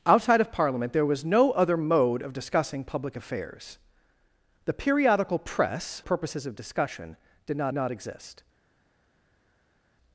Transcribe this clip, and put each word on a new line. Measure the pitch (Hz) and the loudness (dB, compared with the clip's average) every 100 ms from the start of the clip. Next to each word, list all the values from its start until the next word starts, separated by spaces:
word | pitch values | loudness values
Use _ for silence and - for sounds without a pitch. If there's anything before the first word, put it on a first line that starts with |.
Outside | - 220 233 233 | 6 6 6 4
of | 220 | 2
Parliament | - 151 127 120 | 0 0 0 0
there | 156 | 2
was | 147 143 | 2 0
no | 160 208 269 | 2 4 4
other | 175 175 170 | 4 2 2
mode | 156 165 123 120 | 2 4 4 2
of | 135 | -6
discussing | 131 - 170 - 135 | -10 -2 -2 -2 -8
public | 131 147 139 | -6 -6 -8
affairs. | 123 - 120 82 - - - _ _ _ _ _ _ _ _ | -12 -8 -8 -8 -12 -20 -20 _ _ _ _ _ _ _ _
The | - | -8
periodical | - 277 285 269 202 190 170 | -2 0 4 4 4 0 -4
press | - - 107 123 - - | -4 0 0 0 -8 -14
purposes | - 175 160 151 131 | -4 -2 -2 -6 -8
of | 104 | -12
discussion | 117 - 143 - 82 80 _ _ - | -8 -4 -4 -6 -14 -16 _ _ -8
did | 143 | -4
not | 135 | -2
not | 139 127 | -2 -4
exist. | 117 113 - - - _ _ _ _ _ _ _ _ _ _ _ _ _ _ _ _ _ | -6 -10 -14 -18 -20 _ _ _ _ _ _ _ _ _ _ _ _ _ _ _ _ _